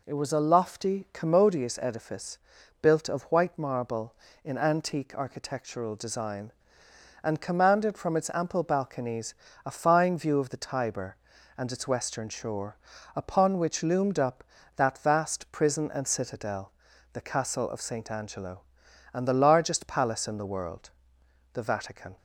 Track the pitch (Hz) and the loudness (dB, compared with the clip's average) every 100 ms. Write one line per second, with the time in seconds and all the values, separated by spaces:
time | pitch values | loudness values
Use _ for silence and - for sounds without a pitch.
0 | - 143 139 151 151 170 185 - 190 196 | -6 -4 0 0 6 4 4 -4 -4 -4
1 | - - 160 175 208 170 120 - 127 110 | -8 -6 4 6 6 4 -4 -2 -4 -6
2 | - 101 - - _ - - _ 156 156 | -10 -12 -12 -16 _ -20 -20 _ 4 6
3 | - 139 - 165 180 - 147 127 120 117 | 2 -6 2 2 2 -2 -2 -2 -2 -4
4 | 110 _ - _ 156 127 151 156 - 151 | -6 _ -20 _ -8 0 0 0 -2 -6
5 | 131 - 135 - - 131 - 123 113 104 | -6 -8 -8 -8 -10 -10 -10 -8 -6 -6
6 | 113 123 110 101 107 _ _ _ - - | -8 -6 -6 -8 -10 _ _ _ -20 -20
7 | - - 160 156 - 175 185 208 214 196 | -20 -6 -4 -2 -2 4 4 4 2 -4
8 | 175 160 - 165 175 180 156 143 131 - | -2 -2 -2 -4 -2 -2 0 0 -2 -8
9 | 120 113 110 - - - - - 165 175 | -6 -6 -8 -14 -20 -14 -14 0 6 6
10 | 180 175 156 143 131 127 - 131 117 101 | 6 2 2 2 0 -8 -6 -2 -2 -4
11 | 95 - _ - - - 127 123 - 123 | -8 -12 _ -20 -20 -8 -6 -6 -2 -2
12 | - - 110 - 117 101 101 - - - | -2 -8 -10 -8 -6 -4 -6 -12 -20 -20
13 | - - - - 190 190 165 - 160 185 | -10 -10 -2 2 4 2 0 0 0 2
14 | 196 160 131 - - - - - 135 - | 2 2 0 -2 -20 -20 -18 0 0 2
15 | 147 156 151 - - - 151 143 151 143 | 2 2 0 -8 -10 0 0 2 -4 -4
16 | 135 - 123 113 107 98 98 _ _ _ | -4 -4 -4 -6 -6 -6 -10 _ _ _
17 | _ 127 - 139 127 - 117 - - 117 | _ -12 -4 -2 -2 -4 -4 -6 -8 -8
18 | 110 110 107 - 92 92 _ _ _ - | -6 -8 -8 -10 -10 -12 _ _ _ -20
19 | - 123 127 131 143 165 165 - - - | -10 -2 2 6 8 8 4 -4 -4 -2
20 | 120 113 - 107 101 95 87 90 - _ | 0 -2 -6 -6 -6 -6 -6 -10 -16 _
21 | _ _ _ _ _ - 113 107 - 101 | _ _ _ _ _ -8 -2 -4 -4 -14
22 | 95 92 | -16 -16